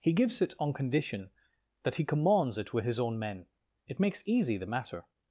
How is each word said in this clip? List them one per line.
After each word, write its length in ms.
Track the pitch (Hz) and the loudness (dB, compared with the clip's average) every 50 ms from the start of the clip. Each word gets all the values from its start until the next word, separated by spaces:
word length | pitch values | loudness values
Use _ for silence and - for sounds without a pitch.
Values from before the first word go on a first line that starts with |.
"He 120 | - 165 165 | 2 4 4
gives 280 | 185 254 233 - - | 4 4 2 4 0
it 140 | 190 - - - | 0 0 0 -2
on 140 | 151 147 139 | -2 -2 -2
condition 560 | - 139 127 123 156 - - - 101 95 95 _ _ _ _ _ _ _ _ _ _ - | -2 -2 0 0 0 0 0 -6 -8 -8 -12 _ _ _ _ _ _ _ _ _ _ -4
that 120 | 131 - | -2 0
he 80 | - 151 | 0 -2
commands 540 | - 147 151 151 180 214 196 151 123 101 | 0 0 2 4 4 4 4 2 0 -2
it 160 | 107 104 - - | -4 -6 -2 -2
with 100 | 117 104 | 0 0
his 160 | 123 120 117 | 0 0 0
own 180 | 123 117 113 | 0 -2 -2
men. 280 | 113 110 107 101 92 90 _ _ _ _ _ _ _ _ | -2 -4 -4 -6 -8 -12 _ _ _ _ _ _ _ _
It 120 | - 127 - | -12 -2 0
makes 240 | 190 202 - - - | 0 0 0 -4 -2
easy 320 | - 233 247 190 127 110 | 0 0 0 2 0 -2
the 80 | 95 92 | -2 -2
matter." 400 | 95 113 131 - - - 85 - _ _ _ _ _ | -4 -4 -4 -4 -6 -10 -12 -12 _ _ _ _ _